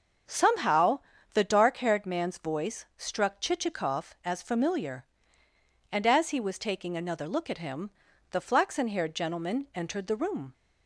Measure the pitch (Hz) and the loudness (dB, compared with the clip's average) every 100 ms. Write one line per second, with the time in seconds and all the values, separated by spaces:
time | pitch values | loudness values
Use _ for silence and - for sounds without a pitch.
0 | _ _ _ - 392 466 226 156 180 269 | _ _ _ 2 4 4 2 4 4 2
1 | _ _ _ 214 196 208 233 - 247 208 | _ _ _ 0 2 6 6 4 0 0
2 | 196 175 175 - 160 156 180 - - _ | 0 -2 -2 -4 -4 -2 -4 -8 -16 _
3 | - - 196 - - 349 339 - 151 135 | -10 -2 -2 -2 -4 -2 -2 -2 -2 -2
4 | - - 180 175 - 233 285 359 151 131 | -6 -10 -6 -6 -2 0 2 0 -4 -10
5 | - _ _ _ _ _ _ _ _ 208 | -14 _ _ _ _ _ _ _ _ 0
6 | 220 277 320 277 196 - 226 185 180 170 | 4 4 2 -2 -4 -4 -4 -4 -4 -4
7 | 175 165 147 269 - 170 165 135 202 _ | -4 -6 -4 -4 -4 -8 -6 -8 -10 _
8 | _ _ _ 185 - 262 381 - 233 202 | _ _ _ -6 2 2 2 -2 -2 -2
9 | 160 - 165 170 170 247 277 180 165 202 | -4 -2 -4 -2 -4 -4 -6 -8 -6 -6
10 | 190 214 359 294 135 _ _ _ | -4 -4 -2 -4 -8 _ _ _